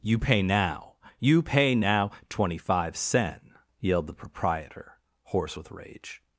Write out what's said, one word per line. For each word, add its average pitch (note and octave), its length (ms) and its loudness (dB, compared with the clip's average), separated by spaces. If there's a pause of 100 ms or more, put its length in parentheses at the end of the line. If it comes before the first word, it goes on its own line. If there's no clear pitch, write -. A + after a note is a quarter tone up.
"You A2 140 2
pay A2+ 240 2
now! F#2 540 0 (240)
You D3+ 240 4
pay C#3 340 2
now! G2+ 360 2 (180)
Twenty F2 280 0
five E2+ 400 -2
sen!" - 600 -4 (240)
yelled F2+ 260 0
the D2+ 80 -12
proprietor, - 880 -6 (240)
hoarse E2+ 340 -4
with - 160 -14
rage. - 500 -16 (180)